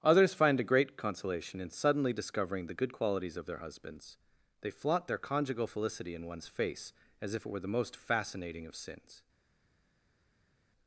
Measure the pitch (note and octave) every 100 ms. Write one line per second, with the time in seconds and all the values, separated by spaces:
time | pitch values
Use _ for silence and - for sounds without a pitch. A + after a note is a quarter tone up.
0 | D3 F3 F#3+ - D3+ C3 G#2 B2+ - -
1 | G#2+ F#2+ F#2+ F2 - F#2+ F2+ - D3 C#3+
2 | C3 G#2+ - - F#2 F#2+ E2+ F2 B2+ -
3 | A2 G2 F2+ E2+ E2 E2 D#2+ - - D#2
4 | - - _ _ _ _ G#2 - D3 F3
5 | F3 G#2+ - C#3+ C#3 A#2 A2 G#2+ G#2+ -
6 | F2 E2+ E2+ E2+ - - G#2+ - - _
7 | _ _ G#2 G#2+ A2+ G2+ F#2 A#2 A2 -
8 | - A2+ G2+ G2 F2 E2 D#2+ - - D#2
9 | - - _ _ _ _ _ _ _ _
10 | _ _ _ _ _ _ _ _